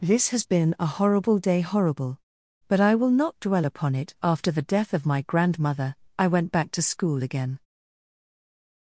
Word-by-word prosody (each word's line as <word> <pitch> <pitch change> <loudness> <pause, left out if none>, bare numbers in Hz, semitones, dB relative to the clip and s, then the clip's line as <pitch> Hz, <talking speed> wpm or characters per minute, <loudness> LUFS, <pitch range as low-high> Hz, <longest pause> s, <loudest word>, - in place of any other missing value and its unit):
This 220 +8 +4
has 245 -3 -1
been 165 -3 +2
a 170 - 0
horrible 200 +5 +2
day 180 -2 +1
horrible; 160 -9 -1 0.5
but 195 - +3
I 205 +2 +6
will 250 +2 +2
not 295 +6 +2
dwell 195 -5 0
upon 140 -1 -2
it. 135 - -7
After 170 0 +1
the 155 -3 -1
death 200 +7 -1
of 170 -5 -2
my 140 -2 0
grandmother, 150 -5 -1 0.2
I 190 -1 +3
went 175 0 0
back 170 -2 0
to 170 - -3
school 160 -4 0
again. 130 0 -5
175 Hz, 175 wpm, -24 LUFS, 145-200 Hz, 0.5 s, I